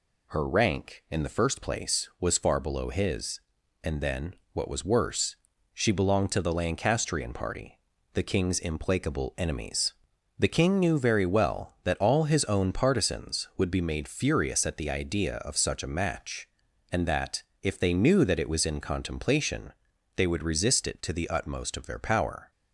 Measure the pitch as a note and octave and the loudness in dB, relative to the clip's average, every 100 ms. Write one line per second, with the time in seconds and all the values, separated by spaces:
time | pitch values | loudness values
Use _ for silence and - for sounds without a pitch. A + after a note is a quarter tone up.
0 | _ _ _ D#2+ C#2 F2 A2+ C#2 - - | _ _ _ -4 2 2 2 0 -8 -20
1 | _ D#2+ C#2+ - C3 - - - - - | _ -4 -2 0 0 0 -4 -6 -2 -4
2 | - _ F2 - F2 C#2 C#2 C#2 B1+ E2 | -4 _ 0 2 2 0 -2 -4 -4 -2
3 | G2+ A#1+ - - _ _ _ _ E2 D2+ | -2 -2 -6 -12 _ _ _ _ -4 -2
4 | C#2+ C2 D#2+ - _ - - C#2+ E2+ A#2 | -2 -2 -6 -10 _ -6 -4 -6 0 0
5 | - - - - _ _ _ - - G2 | 0 -2 -6 -6 _ _ _ -2 0 2
6 | F#2+ G2 G2 G#2 E2+ E2 E2+ E2 A2 A2+ | 4 4 2 0 0 0 -2 0 0 0
7 | - D#2+ A#1 - A1 - - _ _ _ | -2 -4 -6 -6 -6 -8 -14 _ _ _
8 | _ - - G#2 F#2 F2 F2 D#2 - F#2 | _ -4 0 0 2 0 -2 -4 0 0
9 | - C#2 C2 - E2+ B1+ G1+ - - _ | -2 -4 -6 -2 -2 -2 -4 -4 -4 _
10 | _ _ _ - - - E3+ G3 E3+ D#3 | _ _ _ 0 2 4 4 4 4 4
11 | B2 A2 F2+ G#2 D#2+ G1+ A2 _ F#2 F2+ | 4 4 4 4 2 0 -10 _ -2 2
12 | G#2 D3 D3+ D3+ - G2+ F#2+ - C3 B2 | 4 4 4 2 2 2 2 2 2 2
13 | - A#1 - - - - F#2 F#2 E2+ D2+ | 0 -4 -6 -8 -8 -2 0 2 0 -2
14 | C#2+ - B2+ D3+ C#2+ A#1+ - - D2+ C#2+ | -4 -2 0 2 2 0 -2 -2 -4 -4
15 | C#2+ G2+ E2 A#1 - - - C#2 C2+ D2+ | -2 0 0 -2 -4 -2 0 -2 -4 -2
16 | F#2+ - - - - _ _ _ _ F2+ | -2 -4 -10 -12 -14 _ _ _ _ 0
17 | E2 D2 C2+ - _ _ G2 - F#2 F2 | 2 0 -2 -8 _ _ -4 0 2 4
18 | B2 G3+ G#2+ D#2+ - D#2+ D#2+ D2 - C#2+ | 4 6 4 2 0 0 0 -2 -4 -6
19 | C2+ C2 - D3+ - - G#2 - _ _ | -4 -4 0 0 0 -6 -10 -20 _ _
20 | _ - F#2 E2 D#2+ D#2 G#2+ - - - | _ 0 2 2 0 2 2 2 0 -8
21 | - E2 E2 D#2+ - C2 B1 - - A#1+ | -6 -4 -2 -2 -2 -6 -6 -8 -10 -10
22 | - A2 D#2 - - _ _ | 0 0 0 -6 -16 _ _